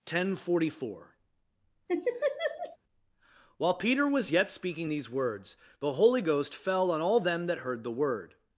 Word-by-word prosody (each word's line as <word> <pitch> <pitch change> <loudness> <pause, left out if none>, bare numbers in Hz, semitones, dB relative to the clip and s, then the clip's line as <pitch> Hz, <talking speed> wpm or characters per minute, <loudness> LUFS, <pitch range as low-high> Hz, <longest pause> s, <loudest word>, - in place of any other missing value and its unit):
Ten 180 +3 0
forty 170 -4 0
four. - - -10 2.4
While 180 +2 +2
Peter 260 +10 +3
was 275 -6 +2
yet 190 +4 +4
speaking 170 -3 -2
these 145 -6 -4
words, 110 -7 -3 0.2
the 145 -1 -1
Holy 245 +4 +6
Ghost 145 -4 0
fell 185 -1 +1
on 155 -2 0
all 210 +8 +4
them 175 -2 0
that 175 -1 -1
heard 125 -3 -5
the 120 - -6
word. 135 +3 -2
170 Hz, 145 wpm, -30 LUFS, 145-185 Hz, 2.4 s, Holy